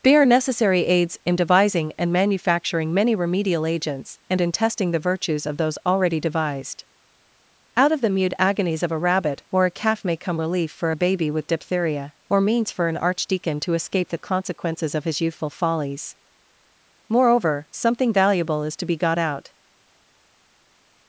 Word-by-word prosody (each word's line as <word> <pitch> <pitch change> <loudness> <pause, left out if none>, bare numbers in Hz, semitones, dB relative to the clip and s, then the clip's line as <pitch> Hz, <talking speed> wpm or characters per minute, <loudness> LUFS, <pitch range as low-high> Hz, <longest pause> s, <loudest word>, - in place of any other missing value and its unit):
They 265 +3 +8
are 295 -1 +8
necessary 240 -8 +4
aids 175 -1 +2
in 175 - +3
devising 180 -2 +3
and 175 -1 -1
manufacturing 175 -4 +1
many 205 +6 +3
remedial 180 -3 0
agents, 155 -4 -4
and 185 -1 +2
in 175 -1 +1
testing 220 -1 0
the 165 - 0
virtues 160 -3 -2
of 150 -1 -5
those 155 -1 -1
already 180 -3 +2
devised; 155 -4 -4 0.9
out 285 +3 +6
of 315 -3 0
the 225 - +2
mute 190 -1 0
agonies 185 -4 +1
of 175 -2 -1
a 160 - -1
rabbit 175 -4 0
or 185 0 +4
a - - -5
calf 220 +4 -1
may 170 -4 -1
come 170 0 -4
relief 165 0 -2
for 165 -1 -3
a 160 - 0
baby 180 -2 0
with 155 -1 -4
diphtheria, 160 -4 -2
or 200 0 +3
means 220 +2 +1
for 170 -2 -1
an 165 - -2
archdeacon 180 -3 -1
to 165 +3 -2
escape 180 +2 -2
the 170 - -6
consequences 170 -4 -3
of 155 - -1
his 160 -2 -2
youthful 165 -2 -3
follies. 155 -4 -3 0.9
Moreover, 225 - +3
something 235 0 +1
valuable 175 -6 +2
is 155 0 -5
to - - -5
be 170 - -1
got 165 +1 0
out 150 -4 -3
175 Hz, 170 wpm, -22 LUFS, 160-190 Hz, 0.9 s, They